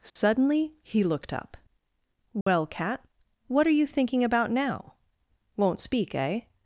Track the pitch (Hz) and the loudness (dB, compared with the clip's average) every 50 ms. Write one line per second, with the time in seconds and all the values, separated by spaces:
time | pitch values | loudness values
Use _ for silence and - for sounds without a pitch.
0 | _ - _ - - 208 226 254 262 277 302 311 311 311 - _ _ - - 220 | _ -12 _ 0 2 2 4 4 2 2 2 0 0 -2 -6 _ _ -2 0 2
1 | 196 170 160 143 - - - - - - - - _ _ _ _ _ _ _ _ | 2 2 0 -2 -4 -8 -8 -8 -8 -12 -20 -20 _ _ _ _ _ _ _ _
2 | _ _ _ _ _ _ _ 214 - 196 185 165 156 156 - - 160 190 254 - | _ _ _ _ _ _ _ -4 0 0 2 0 0 -4 -6 -6 -6 -6 -6 -8
3 | - _ _ _ _ _ _ _ _ _ 247 285 311 330 311 294 302 277 - 285 | -12 _ _ _ _ _ _ _ _ _ 0 2 2 4 4 2 2 0 0 0
4 | 262 240 254 247 247 233 240 233 233 - 226 262 277 262 160 - - - _ _ | 0 2 2 0 0 2 2 0 0 0 -2 -2 -2 -2 -4 -6 -10 -16 _ _
5 | _ _ _ _ _ _ _ _ _ _ _ - 202 185 170 - - - - 240 | _ _ _ _ _ _ _ _ _ _ _ 0 0 0 0 -2 -4 -2 -2 -2
6 | 180 - - 131 135 143 180 240 - _ _ _ _ | -2 -2 -2 -4 -2 -2 -4 -6 -8 _ _ _ _